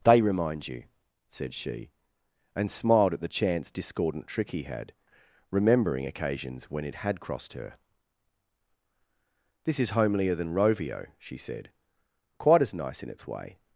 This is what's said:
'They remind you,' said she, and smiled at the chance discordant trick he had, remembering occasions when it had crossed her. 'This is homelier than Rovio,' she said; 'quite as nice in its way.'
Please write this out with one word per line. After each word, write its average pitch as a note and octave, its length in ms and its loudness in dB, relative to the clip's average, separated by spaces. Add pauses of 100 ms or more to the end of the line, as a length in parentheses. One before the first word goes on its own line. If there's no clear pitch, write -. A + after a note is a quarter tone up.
'They A#2 180 10
remind E2+ 460 0
you,' B1 180 -10 (440)
said C2 240 -8
she, A1+ 380 -8 (640)
and G2+ 160 -2
smiled A2 420 4
at D#2+ 80 -6
the E2 140 -6
chance F2 360 -2
discordant E2 560 -4
trick - 240 -4
he D#2 120 -6
had, A#1+ 300 -10 (580)
remembering G2 560 4
occasions C2+ 580 -6
when D2+ 200 -6
it C#2+ 120 -8
had G2+ 240 -4
crossed - 340 -8
her. A1 200 -10 (1900)
'This D3+ 140 0
is A#2+ 120 2
homelier G2+ 440 2
than E2 180 -4
Rovio,' F2 640 0
she - 200 -14
said; - 340 -10 (680)
'quite D#3+ 240 6
as A#2+ 140 0
nice D2 260 -6
in B1 80 -10
its - 180 -14
way.' G1+ 300 -10 (180)